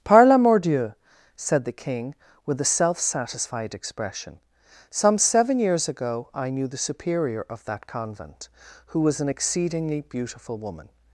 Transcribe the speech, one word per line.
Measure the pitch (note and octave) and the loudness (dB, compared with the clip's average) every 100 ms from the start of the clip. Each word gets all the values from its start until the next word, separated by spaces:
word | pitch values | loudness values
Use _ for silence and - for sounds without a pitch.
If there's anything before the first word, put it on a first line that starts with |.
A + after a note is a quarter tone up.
"Par | - G#3+ | 8 10
la | B3+ C4 | 10 8
mordieu!" | A#3+ A3 E3+ C#3 A2 - _ _ _ | 6 4 2 0 -2 -8 _ _ _
said | - - D3+ | -14 0 0
the | A#2+ | 0
king, | - - B2 B2 - _ _ | -8 -8 -6 -8 -12 _ _
with | - C3+ | -6 -2
a | |
self | C#3 - E3+ F3 | -2 2 0 0
satisfied | - D3 A#2+ A#2+ - A#2 A2 | -4 -4 -6 -8 -8 -6 -8
expression, | G2 - - G2+ - - C#2+ _ _ _ - _ | -8 -12 -8 -8 -8 -16 -20 _ _ _ -20 _
"some | - G#3 G#3+ | 2 2 4
seven | - A#3 A#3 C4 | 4 4 2 2
years | G3+ E3+ - | 2 0 -2
ago | C3+ A#2+ A#2 B2 | -6 -6 -6 -8
I | C#3+ C3 | -8 -6
knew | C3 C3+ | -4 -6
the | C3 | -6
superior | - - F3 E3+ D3 A2 - | -8 -6 -4 -2 -2 -4 -8
of | A#2 | -12
that | - G#2 | -10 -10
convent, | - A#2+ A2+ G2+ D#2 - - _ - - _ | -8 -10 -10 -12 -16 -18 -20 _ -20 -20 _
who | E3 | 0
was | D#3 C#3+ | 0 0
an | C#3+ | -4
exceedingly | C3+ - F#3 F3 E3 D#3 D3+ | -4 -4 -2 -2 -4 -4 -6
beautiful | - B2 A#2+ A2+ - A2 | -6 -8 -8 -10 -12 -10
woman." | G#2+ D#2+ G2+ _ _ | -10 -12 -18 _ _